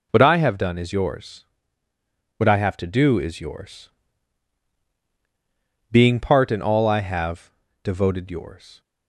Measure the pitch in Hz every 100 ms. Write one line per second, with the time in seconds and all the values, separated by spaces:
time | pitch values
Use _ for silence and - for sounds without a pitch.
0 | _ 147 139 170 151 98 92 87 87 98
1 | 92 - - - _ _ _ _ _ _
2 | _ _ _ _ 104 101 104 - 87 110
3 | 143 110 78 - 78 - - - - _
4 | _ _ _ _ _ _ _ _ _ _
5 | _ _ _ _ _ _ _ _ _ 117
6 | 123 120 - 139 131 107 90 107 110 107
7 | 92 90 82 85 _ _ _ _ - 90
8 | 98 92 90 85 - - - _ _ _